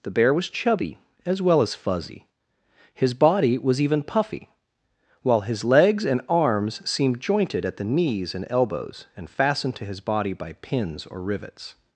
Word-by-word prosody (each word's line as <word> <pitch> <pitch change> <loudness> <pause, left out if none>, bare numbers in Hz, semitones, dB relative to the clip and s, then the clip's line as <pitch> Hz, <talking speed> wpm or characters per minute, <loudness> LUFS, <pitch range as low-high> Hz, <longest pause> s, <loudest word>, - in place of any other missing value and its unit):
The - - -7
bear 115 +4 +5
was 175 +5 -1
chubby 225 -5 -1 0.3
as 185 +2 -1
well 175 -4 +5
as 105 - 0
fuzzy; 90 -6 -6 0.7
his 130 -1 0
body 150 -1 +4
was 130 0 0
even 145 0 +1
puffy, 220 +6 -3 0.7
while 120 -4 +3
his 110 +1 -5
legs 200 - +5
and 125 -2 +1
arms 115 -10 +1
seemed 130 -4 +1
jointed 200 +6 0
at 95 - -5
the - - -6
knees 110 - -1
and 95 +1 -7
elbows 125 +1 -2
and - - -13
fastened 135 -1 0
to - - -10
his 100 -2 -9
body 105 -1 -2
by 80 -3 -11
pins 85 - -5
or 90 - -12
rivets. 100 +2 -8
125 Hz, 170 wpm, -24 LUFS, 105-155 Hz, 0.7 s, bear